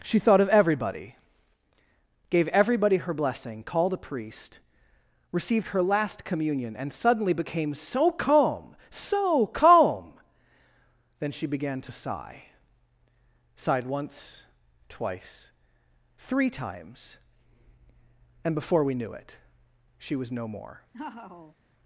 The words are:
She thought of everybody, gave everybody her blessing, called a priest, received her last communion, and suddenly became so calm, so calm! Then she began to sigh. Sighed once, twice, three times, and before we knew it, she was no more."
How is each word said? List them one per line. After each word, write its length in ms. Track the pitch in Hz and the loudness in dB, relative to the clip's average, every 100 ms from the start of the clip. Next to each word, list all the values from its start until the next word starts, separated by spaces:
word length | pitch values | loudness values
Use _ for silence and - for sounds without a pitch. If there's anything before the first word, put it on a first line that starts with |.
She 160 | - 220 | 2 2
thought 220 | - 196 | 6 6
of 80 | 196 | 8
everybody, 640 | 214 170 143 110 85 98 - _ _ _ _ _ _ _ _ _ _ _ | 6 6 2 -2 -6 -14 -20 _ _ _ _ _ _ _ _ _ _ _
gave 180 | 175 160 | 0 4
everybody 480 | 190 202 240 208 185 | 4 4 2 2 2
her 160 | 160 | 0
blessing, 500 | 151 139 123 123 110 | -2 -2 -4 -10 -12
called 300 | - 165 185 | -4 -2 0
a 40 | 185 | -4
priest, 600 | - 135 110 - - - _ _ _ _ _ _ _ | -8 -10 -10 -14 -18 -20 _ _ _ _ _ _ _
received 360 | 175 - 226 - | -6 0 -2 0
her 160 | 196 | -2
last 420 | 180 202 214 - | 2 0 -2 -8
communion, 500 | - 165 156 143 117 | -6 -4 -2 -2 -6
and 160 | 107 139 | -8 -10
suddenly 420 | - 233 226 202 | 0 2 2 0
became 400 | 160 160 160 151 | 0 -2 -4 -4
so 380 | 143 - 254 339 | -6 -6 2 2
calm, 640 | 339 - 302 214 98 - - - | 2 4 6 4 -2 -12 -20 -16
so 560 | - - 403 392 302 | -12 -2 0 2 2
calm! 680 | 214 - 320 349 220 104 82 - _ _ _ _ _ _ _ _ _ _ | 2 6 8 10 8 2 -10 -20 _ _ _ _ _ _ _ _ _ _
Then 120 | 147 | -8
she 140 | 139 | -4
began 360 | 156 139 139 131 | -4 -4 -4 -6
to 100 | 127 | -10
sigh. 520 | - 135 90 55 62 - _ _ _ _ _ _ _ _ _ _ | -10 -8 -8 -10 -18 -20 _ _ _ _ _ _ _ _ _ _
Sighed 300 | - - 131 | -6 -2 -2
once, 580 | 123 139 147 - - - _ _ _ _ _ | -2 -8 -8 -12 -16 -18 _ _ _ _ _
twice, 600 | - 110 92 - - - _ _ _ _ _ _ _ | -8 -6 -6 -14 -18 -20 _ _ _ _ _ _ _
three 320 | - 262 262 | -4 0 0
times, 680 | 254 113 90 80 127 - - _ _ _ _ _ _ _ _ _ _ _ _ | -2 -10 -10 -16 -16 -16 -18 _ _ _ _ _ _ _ _ _ _ _ _
and 120 | 165 | -6
before 280 | 156 - 170 | -6 0 0
we 120 | 139 | 2
knew 180 | 127 107 | -4 -8
it, 240 | - - - _ _ _ _ _ _ | -12 -18 -20 _ _ _ _ _ _
she 160 | - | -8
was 160 | 143 120 | -6 -6
no 160 | 123 113 | -8 -8
more." 340 | 101 104 - _ 233 294 226 - 175 156 _ _ _ | -10 -14 -20 _ -16 -14 -14 -18 -20 -20 _ _ _